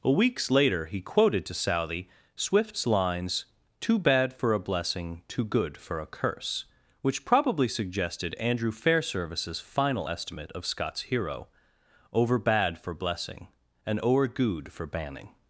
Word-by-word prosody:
A - - +4
weeks 245 - +3
later 130 - +5
he 95 +4 -6
quoted 215 - +4
to - - -7
Southey, 85 +1 -1 0.3
Swift's 210 - +1
lines 90 -4 +1 0.3
Too 230 -1 +3
bad 130 -7 +5
for 120 -3 +1
a 105 - +2
blessing, 85 -2 -3
too 125 - -2
good 110 - -1
for 85 - -6
a 75 - -7
curse, - - -3 0.4
which 135 -1 -1
probably 245 - +4
suggested 90 -6 -3
Andrew 115 0 0
Fairservice's 100 - 0
final 140 +4 -1
estimate 85 0 -7
of - - -9
Scott's - - -2
hero, - - -3 0.6
"over 120 +2 +3
bad 105 -6 +2
for 90 - -7
blessing, 85 +1 -5 0.4
and 110 0 -1
ower 130 +3 +4
gude 115 - -2
for - - -8
banning." 75 -4 -8
110 Hz, 145 wpm, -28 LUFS, 85-135 Hz, 0.6 s, later